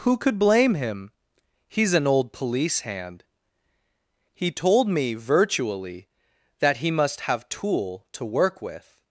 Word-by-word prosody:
Who 250 0 +2
could 240 -4 0
blame 225 +4 +6
him? 110 - -6 0.6
He's 215 -4 +1
an 160 -5 +3
old 135 -4 +2
police 135 +5 -1
hand. 90 -4 -10 1.1
He 180 - -2
told 195 - +3
me 140 -10 -1
virtually 110 - -1 0.5
that 145 -1 +3
he 165 - -2
must 145 -3 0
have 120 0 -3
tool 95 - -4
to 125 - -7
work 185 - 0
with. - - -13
145 Hz, 140 wpm, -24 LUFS, -, 1.1 s, blame